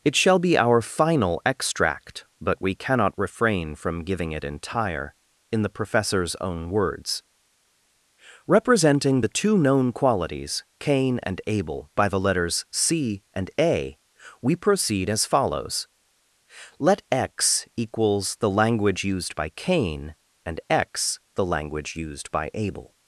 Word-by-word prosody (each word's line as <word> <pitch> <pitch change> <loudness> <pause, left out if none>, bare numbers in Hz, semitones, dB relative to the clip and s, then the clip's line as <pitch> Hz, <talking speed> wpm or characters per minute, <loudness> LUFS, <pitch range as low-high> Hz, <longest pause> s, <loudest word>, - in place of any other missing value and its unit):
It 150 -2 +2
shall 185 +5 +7
be 175 -3 +3
our 120 0 +5
final 125 - +1
extract, - - -1
but - - -2
we 95 - -1
cannot - - 0
refrain 90 -10 -1
from 85 +1 -6
giving 85 -2 -4
it 75 -1 -7
entire, 75 +1 -5 0.4
in 115 -1 0
the 100 - -1
Professor's 100 -4 -1
own 85 -2 -7
words: 105 -1 -1 1.3
Representing 155 - +5
the 110 - +2
two 210 - +2
known 135 -4 +4
qualities 75 - -1 0.2
Cain 130 -4 +1
and 95 -1 -5
Abel 100 -7 -4
by 105 - +4
the 100 -1 -1
letters 90 -3 +1
C 115 -11 +1
and 95 -1 -6
A, 65 0 +1 0.4
we 135 +8 +2
proceed 170 - +1
as 105 0 +3
follows: - - -1 0.9
Let - - +3
x - - +2
equals 110 -4 -1
the 110 -3 0
language 105 -2 +2
used 95 -3 -3
by 75 -1 -4
Cain, 80 - -2 0.3
and - - -8
x, - - +1 0.2
the 100 - 0
language 75 -3 -5
used 75 -4 -9
by - - -3
Abel. 105 -3 -7
105 Hz, 135 wpm, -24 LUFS, 85-130 Hz, 1.3 s, shall